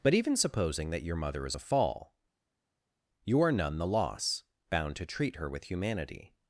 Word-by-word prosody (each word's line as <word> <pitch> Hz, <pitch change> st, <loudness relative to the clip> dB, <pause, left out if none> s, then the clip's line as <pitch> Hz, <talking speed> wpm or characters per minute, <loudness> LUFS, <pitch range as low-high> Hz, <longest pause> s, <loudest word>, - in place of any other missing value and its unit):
But 135 Hz, -, +7 dB
even 235 Hz, +7 st, +5 dB
supposing 80 Hz, -, +2 dB
that 85 Hz, +1 st, -3 dB
your 85 Hz, 0 st, -4 dB
mother 75 Hz, -3 st, -4 dB
is 65 Hz, -, -2 dB
a -, -, -2 dB
fall, -, -, 0 dB, 1.1 s
you 130 Hz, +8 st, +4 dB
are 165 Hz, -2 st, +6 dB
none 80 Hz, -, 0 dB
the 85 Hz, -, -1 dB
loss, 110 Hz, +3 st, +1 dB, 0.3 s
bound 75 Hz, -3 st, 0 dB
to -, -, -7 dB
treat -, -, -2 dB
her 80 Hz, -3 st, -5 dB
with 70 Hz, 0 st, -8 dB
humanity. 95 Hz, +3 st, -5 dB
85 Hz, 185 wpm, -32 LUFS, 75-110 Hz, 1.1 s, But